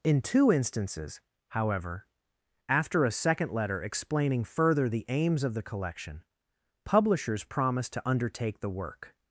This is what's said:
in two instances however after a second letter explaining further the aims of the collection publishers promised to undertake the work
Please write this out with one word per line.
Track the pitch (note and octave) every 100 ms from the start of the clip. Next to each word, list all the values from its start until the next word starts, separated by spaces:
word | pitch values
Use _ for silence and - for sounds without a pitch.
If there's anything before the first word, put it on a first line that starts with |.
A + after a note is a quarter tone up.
in | D#3+ C#3+
two | - C4 C#4
instances | D#3 A#2+ A#2 G2 - D2 - _ _ _
however | A2+ A2 G2 F2 F2 _ _ _ _ _ _ -
after | C#3 D#3+ F3
a | B2+
second | - D#3+ D#3+ A#2+
letter | A2 G#2 F#2+
explaining | D#2+ - - D3+ C#3+ B2+
further | A2 - D#3+ D3 B2+
the | A2+ -
aims | C3+ E3 D#3
of | C3
the | A2
collection | - G#2 F#2 - - D#2 _ _ _ _ _ _
publishers | - G#3 G#3+ F3+ - G#2+
promised | - - C3 B2+ A#2+
to | - B2+
undertake | B2+ A#2 - A#2 -
the | G2+
work | F#2 F2 - - _ _